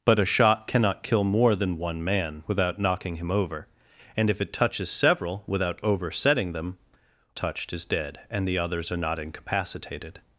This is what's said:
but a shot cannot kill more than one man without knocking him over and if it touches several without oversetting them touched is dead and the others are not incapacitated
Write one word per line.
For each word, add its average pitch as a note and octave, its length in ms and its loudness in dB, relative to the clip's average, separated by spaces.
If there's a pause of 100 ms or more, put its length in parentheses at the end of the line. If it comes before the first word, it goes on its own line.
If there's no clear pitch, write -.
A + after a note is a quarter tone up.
but A2 140 6
a G2+ 60 4
shot A2 420 4
cannot A2 360 2
kill G#2 200 2
more G#2+ 320 4
than F#2 220 0
one E2 260 -4
man E2 440 -2
without F#2 320 0
knocking F#2 360 -2
him E2 140 -6
over F2 380 -2 (500)
and A2 120 4
if G2+ 120 0
it G2 100 -4
touches - 380 -2
several G2+ 580 0
without F#2 360 0
oversetting G2 720 0
them E2+ 240 -6 (600)
touched - 360 -6
is E2+ 120 -6
dead D2+ 340 -4 (120)
and G2 160 -2
the F#2 120 0
others E2+ 340 -2
are F2+ 40 -2
not E2 220 -2
incapacitated - 1000 -6 (180)